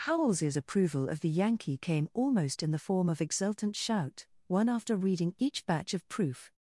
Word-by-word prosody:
Howells's 215 - +2
approval 145 -2 +1
of 155 - -4
the 170 - 0
Yankee 185 -2 +1
came 155 +1 -1
almost 230 - +1
in 155 -1 0
the 155 - 0
form 180 +2 +1
of 165 - -2
exultant 205 +6 -1
shout, 200 - -2 0.2
one 200 +6 +3
after 230 -1 0
reading 185 -2 +1
each 275 +3 -1
batch 175 +1 -1
of 190 -4 -4
proof. 140 - -3
185 Hz, 180 wpm, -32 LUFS, 155-215 Hz, 0.2 s, one